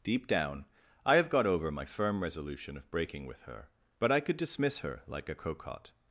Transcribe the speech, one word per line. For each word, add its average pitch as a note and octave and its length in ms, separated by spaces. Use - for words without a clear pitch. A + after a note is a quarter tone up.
Deep A#2+ 220
down, D2 400
I C#3 120
have E3+ 120
got B2+ 160
over E2 260
my C#2 140
firm G#2 380
resolution D2 520
of C#2+ 140
breaking D#2 380
with A#1+ 160
her, A#1 260
but A#2 120
I C#3+ 80
could D#3 180
dismiss C#3+ 420
her C#2 260
like C#2+ 240
a D#2 60
cocotte. - 560